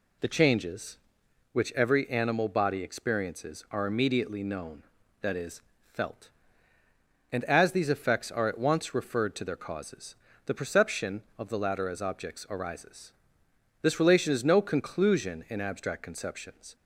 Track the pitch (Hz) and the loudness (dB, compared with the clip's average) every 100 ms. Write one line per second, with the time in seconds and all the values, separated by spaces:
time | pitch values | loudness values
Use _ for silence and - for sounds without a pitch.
0 | _ _ 120 - 156 113 87 92 - - | _ _ -4 6 6 6 0 -10 -14 -18
1 | _ _ _ _ _ 131 107 - 120 139 | _ _ _ _ _ 0 0 0 4 2
2 | - 123 117 113 110 107 101 95 87 - | 2 0 0 0 0 2 2 0 -6 -6
3 | - 107 92 80 80 76 - 107 101 110 | -2 -2 -2 -8 -14 -14 -8 -4 -2 2
4 | 131 127 107 104 101 98 82 73 _ _ | 2 2 -2 -4 -4 -6 -8 -14 _ _
5 | _ _ 101 90 87 - _ _ _ - | _ _ -4 -4 -6 -12 _ _ _ -6
6 | 98 - - _ _ _ _ _ _ _ | -6 -6 -20 _ _ _ _ _ _ _
7 | _ _ _ 123 - 143 180 185 147 143 | _ _ _ -4 4 4 6 2 0 0
8 | - 113 - 117 110 - 131 156 - 127 | 2 0 0 -2 -2 0 0 0 0 -6
9 | - 120 107 - 92 85 - 80 73 - | -2 -2 -2 -4 -8 -8 -8 -8 -10 -16
10 | - - _ _ - - 143 190 - - | -18 -20 _ _ -6 -6 2 2 2 0
11 | 101 104 - - 101 110 101 95 92 90 | -4 -6 -12 -12 -6 -2 -2 -2 -4 -4
12 | 98 90 87 - - 95 90 82 - - | -6 -6 -10 -12 -10 -8 -6 -8 -16 -20
13 | - _ _ _ _ _ _ _ 156 - | -20 _ _ _ _ _ _ _ 0 4
14 | 165 180 156 131 131 190 202 147 - - | 6 6 4 0 4 4 4 -2 -2 2
15 | 202 180 98 82 - 107 101 92 98 82 | 4 4 0 -8 -8 -6 -4 -4 -6 -6
16 | - 82 92 - - _ - - | -10 -8 -8 -8 -16 _ -20 -20